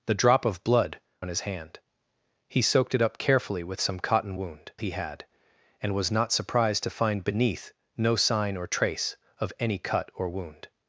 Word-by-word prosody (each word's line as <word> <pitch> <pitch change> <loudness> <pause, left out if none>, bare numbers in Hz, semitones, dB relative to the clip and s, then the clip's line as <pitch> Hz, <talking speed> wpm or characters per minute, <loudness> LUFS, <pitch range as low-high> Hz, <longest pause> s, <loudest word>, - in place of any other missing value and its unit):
The 110 - +2
drop 125 +4 +5
of 100 -5 -1
blood 120 +1 +3 0.2
on 95 - -8
his 85 -1 -1
hand. 85 -6 -8 0.7
He 130 - +1
soaked 130 +3 +4
it 125 - +3
up 115 - +2
carefully 120 -10 +2
with 95 +2 -7
some 95 -2 0
cotton 100 -1 0
wound 90 -5 -9
he - - -4
had, - - -7 0.6
and 100 -1 -1
was 95 -2 +1
not 110 +1 +1
surprised 110 -5 +2
to - - -1
find 105 -4 -1
beneath 105 -2 -1 0.3
no 115 +1 +3
sign 105 -2 +3
or 90 -1 -5
trace - - 0 0.2
of - - -3
any 110 -4 0
cut - - -2
or 90 -1 -3
wound. 85 -4 -9
105 Hz, 185 wpm, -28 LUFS, 95-115 Hz, 0.7 s, drop